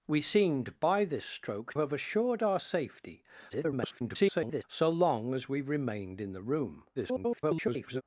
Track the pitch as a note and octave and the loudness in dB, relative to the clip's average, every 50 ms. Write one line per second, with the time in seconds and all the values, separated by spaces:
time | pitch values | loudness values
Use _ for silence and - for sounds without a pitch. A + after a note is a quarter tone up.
0 | _ - D3+ D3+ D3+ - - G#3 G3+ F3 D3 C3 A#2 - - _ - E3 F#3+ G3+ | _ 2 0 2 2 4 4 6 6 6 4 2 -2 -4 -4 _ 2 4 4 4
1 | G#3 F3 D3 G#2+ - - - - - - G#2+ G2+ A#2 A#2+ - D3 D3+ C#3 D3 C3+ | 2 0 -2 -6 -6 -8 -14 -8 -6 -6 -6 -6 -6 -4 -2 -2 0 0 -2 -4
2 | - - - G#3 A#3 B3 A#3+ G#3 A3+ G#3 F#3+ F3 - - - F3 C#3 - - - | -4 0 0 2 2 2 2 2 2 2 2 0 0 -2 -2 -2 -2 -4 -8 -14
3 | - - D#2+ - _ _ - - - - - A3 D#3 D#3+ C3+ B2+ A2+ - - - | -16 -16 -18 -18 _ _ -20 -20 -18 -6 -6 -2 -2 0 0 0 -2 -4 -4 -6
4 | B2 G#2+ - - G3+ G3 - F3 D#3+ A#2+ D3+ B2+ - _ - - D#3+ D#3+ E3 E3 | -6 -6 2 4 2 4 4 0 -2 0 -4 -6 -6 _ 0 2 2 4 6 4
5 | F3+ E3 C3+ A2 A2 B2+ C3 C3 A#2+ - C3+ C#3+ C#3 C3+ D3 D3 C#3 A#2+ G#2+ G#2 | 4 4 4 2 0 -2 -2 -4 -2 -2 -4 -4 -2 -2 -2 0 0 -2 -4 -4
6 | G2 F#2 F#2+ F#2+ G#2+ G2 F#2+ F#2 G2 A#2 C#3+ D#3+ C3+ F#2 D2 - - _ _ C3 | -6 -8 -6 -6 -6 -6 -6 -6 -4 -2 -2 -2 -2 -4 -6 -12 -20 _ _ -6
7 | G2+ - B3+ A3 F#3 A#3 A#3+ - - D#3 E3+ D#3+ - - A#2+ B2 - - B2 C3 | -4 -2 -4 -2 -2 -2 -2 0 0 0 0 2 0 0 -2 -2 -6 -6 -8 -6
8 | - | -6